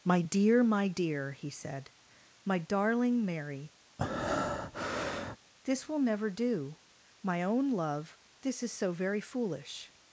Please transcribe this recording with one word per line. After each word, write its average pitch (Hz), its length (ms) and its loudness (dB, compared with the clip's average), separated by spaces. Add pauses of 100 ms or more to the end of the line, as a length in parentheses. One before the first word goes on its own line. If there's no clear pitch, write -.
"My 180 200 6
dear, 208 420 6
my 202 240 4
dear," 151 440 -2
he 143 180 -8
said, 139 400 -10 (560)
"my 190 120 2
darling 226 680 2
Mary, 147 480 -6 (1900)
this 262 260 -2
will 302 80 0
never 220 320 2
do; 180 480 -2 (440)
my 175 200 0
own 240 280 2
love, 160 480 -2 (220)
this 262 220 -2
is 240 100 -4
so 185 200 -2
very 185 280 -2
foolish." 190 720 -6 (220)